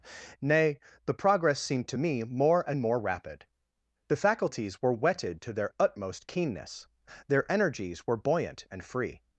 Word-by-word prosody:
Nay, 150 +1 +4 0.3
the - - 0
progress 170 -8 +4
seemed 130 -4 -2
to 130 - -4
me 135 -4 0
more 145 +9 +3
and 140 -1 -1
more 120 +1 +1
rapid. 105 - -6 0.6
The 150 - +3
faculties 120 - 0
were 125 -1 +4
whetted 120 - 0
to - - -8
their - - -3
utmost 95 -2 -1
keenness; 165 - -5 0.4
their 140 +2 +2
energies 125 - 0
were 120 - +1
buoyant 110 - -1
and - - -12
free. - - -5
140 Hz, 155 wpm, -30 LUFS, 115-165 Hz, 0.6 s, Nay